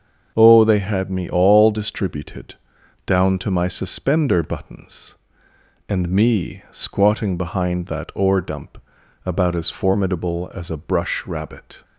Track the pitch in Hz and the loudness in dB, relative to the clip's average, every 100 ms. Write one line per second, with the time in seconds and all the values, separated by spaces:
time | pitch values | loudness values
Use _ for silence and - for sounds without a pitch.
0 | _ _ _ - 113 113 110 104 92 101 | _ _ _ 4 8 8 6 2 0 -2
1 | 95 92 90 90 95 107 110 107 104 - | -2 -4 -2 2 4 6 4 2 -8 -4
2 | 95 - - 69 - - _ _ _ _ | -4 -4 -10 -14 -16 -20 _ _ _ _
3 | - 92 95 95 110 92 90 - 92 - | -2 2 2 0 0 0 -2 -2 -4 -4
4 | - 160 143 90 80 73 - - - - | 0 0 2 0 0 -6 -8 -20 -18 -20
5 | - _ _ _ _ _ _ _ - 95 | -20 _ _ _ _ _ _ _ -4 -2
6 | 87 95 120 110 73 98 - - - - | 0 2 4 2 -2 -10 -14 -10 -6 2
7 | 101 107 104 87 90 98 90 90 87 78 | 2 2 -4 -4 -4 -2 -2 -2 -4 -8
8 | 80 - 98 95 90 73 73 - _ _ | -8 -2 2 2 -2 -8 -10 -20 _ _
9 | _ _ - 87 90 85 82 - 95 98 | _ _ -6 0 0 0 -6 -2 0 0
10 | 95 87 85 85 87 90 85 78 - 90 | 0 -2 -4 -4 -6 -10 -6 -8 -2 -2
11 | 85 - - 80 78 73 _ - _ | -2 -8 -6 -8 -8 -14 _ -20 _